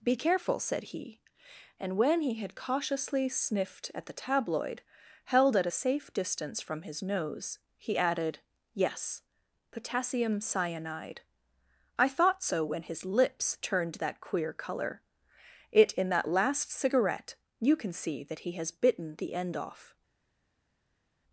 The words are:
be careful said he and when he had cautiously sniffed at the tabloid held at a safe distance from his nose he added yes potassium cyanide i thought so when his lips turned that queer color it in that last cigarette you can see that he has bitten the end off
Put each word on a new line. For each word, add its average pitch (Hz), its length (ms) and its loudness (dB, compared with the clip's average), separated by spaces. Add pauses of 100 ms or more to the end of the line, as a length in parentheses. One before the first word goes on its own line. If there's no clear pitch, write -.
be 247 120 2
careful 359 440 0
said - 260 -4
he - 360 -10 (580)
and 185 160 -4
when 294 260 4
he 285 140 0
had 220 200 -8
cautiously 269 760 -2
sniffed - 640 -2
at - 140 -10
the - 100 -12
tabloid 226 640 -2 (440)
held 262 300 6
at 185 120 4
a 175 120 -2
safe 277 360 -2
distance - 480 -4
from 160 220 -6
his 151 200 -8
nose 185 560 -4 (180)
he - 220 -2
added 170 400 0 (360)
yes - 480 -2 (500)
potassium 226 680 -2
cyanide 160 840 -4 (760)
i 254 80 6
thought 359 380 2
so 165 200 0
when 160 180 -4
his - 220 -8
lips - 560 2
turned 170 340 0
that - 260 -4
queer 160 320 -2
color - 500 -6 (680)
it 208 220 8
in 185 160 2
that 175 180 2
last 190 420 0
cigarette - 640 0 (240)
you 277 160 4
can 190 180 -4
see 143 300 -4
that - 220 -10
he 175 80 -4
has 170 180 -4
bitten 160 460 2
the - 180 -6
end 180 220 -2
off - 400 -10 (1400)